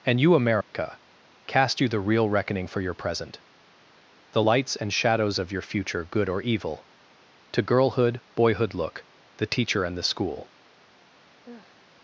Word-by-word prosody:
And 125 -2 +3
you 165 +6 +7
America, 115 - +1 0.5
Cast 135 0 +3
you 130 - +4
the 110 -2 -1
real 110 +2 +2
reckoning 100 -2 -1
for 100 - -5
your 95 -2 -4
present? - - -7 0.9
The 110 - +2
lights 120 +5 +3
and 105 -2 -5
shadows 110 -3 +2
of 95 -1 -4
your 95 -2 -4
future, 95 -5 -4
good 100 +1 -1
or 90 - -2
evil? 115 -4 -3 0.7
To - - +2
girlhood, 125 -1 +3
boyhood 115 -1 +2
look, - - -6 0.3
the - - -1
teacher 115 -6 0
and 90 0 -5
the 90 - -7
school. - - -2
110 Hz, 150 wpm, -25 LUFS, 100-120 Hz, 0.9 s, you